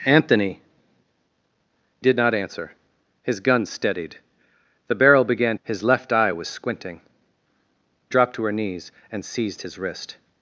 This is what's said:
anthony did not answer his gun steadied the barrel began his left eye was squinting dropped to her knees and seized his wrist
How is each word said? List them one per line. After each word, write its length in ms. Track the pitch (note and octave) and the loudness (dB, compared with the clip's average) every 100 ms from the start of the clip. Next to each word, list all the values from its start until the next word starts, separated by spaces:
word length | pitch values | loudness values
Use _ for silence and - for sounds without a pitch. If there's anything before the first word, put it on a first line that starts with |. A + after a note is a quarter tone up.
anthony 560 | C3 D3+ D#3 A2 G2 F2 _ _ _ _ _ _ _ _ _ _ _ _ _ _ | 6 4 4 0 0 -6 _ _ _ _ _ _ _ _ _ _ _ _ _ _
did 180 | B2+ A#2+ | 2 4
not 160 | A#2+ | 2
answer 380 | A2 F#2+ - E2 _ _ _ _ _ | 2 -4 -8 -12 _ _ _ _ _
his 180 | - G#2 | -6 -2
gun 240 | A2+ B2 | 2 2
steadied 540 | G2 - G#2+ F2+ D#2+ - _ _ _ _ _ _ _ | 0 -4 -4 -4 -8 -16 _ _ _ _ _ _ _
the 80 | |
barrel 300 | G#2 C3+ C#3 | 2 6 6
began 320 | B2 A2 A#2 A2 | 4 0 0 -2
his 200 | - G2+ | -6 -4
left 280 | G#2+ B2 - | 0 0 2
eye 200 | A2+ G#2+ | 0 2
was 160 | E2+ E2 | -2 -8
squinting 520 | - - G#2+ F#2 E2+ _ _ _ _ _ _ _ _ _ _ _ | -10 -8 -8 -12 -16 _ _ _ _ _ _ _ _ _ _ _
dropped 280 | B2+ B2 - | 0 0 0
to 80 | |
her 80 | A2 | -4
knees 400 | G#2 G#2 F2+ - _ _ | -2 -4 -8 -14 _ _
and 140 | G#2 - | -12 -8
seized 360 | - A2 F2+ | -6 -6 -6
his 160 | F2+ F2 | -14 -8
wrist 400 | F#2 - - - _ _ | -10 -10 -16 -20 _ _